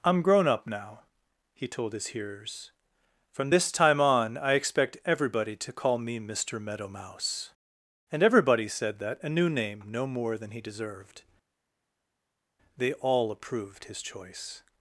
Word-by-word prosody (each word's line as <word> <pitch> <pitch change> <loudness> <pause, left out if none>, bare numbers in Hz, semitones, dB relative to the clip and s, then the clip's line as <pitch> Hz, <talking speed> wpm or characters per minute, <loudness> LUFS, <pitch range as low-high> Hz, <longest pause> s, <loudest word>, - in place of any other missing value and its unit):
"I'm 175 0 +4
grown 195 +1 +6
up - - +2
now," 105 -1 -10 0.5
he - - -7
told 115 -2 -6
his 110 - -5
hearers. 100 - -9 0.6
"From 135 +3 -4
this 175 0 +5
time 155 -3 +6
on 125 -5 +4
I 135 0 +1
expect 135 -2 +1
everybody 115 -10 0
to 125 - -8
call 125 -1 +1
me 115 0 -6
Mister 110 +1 -4
Meadow 105 -1 -8
Mouse." 100 -1 -6 0.6
And 155 - -4
everybody 140 - +6
said 105 +1 -4
that 105 - -6
a 150 - -5
new 170 +3 +3
name 105 -8 -3
no 120 +5 -4
more 120 -4 -4
than 110 -1 -13
he 115 +1 -11
deserved. 105 -3 -11 1.5
They 125 0 0
all 125 -4 +1
approved 105 -2 -9
his - - -10
choice. - - -11
115 Hz, 155 wpm, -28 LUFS, 105-135 Hz, 1.5 s, grown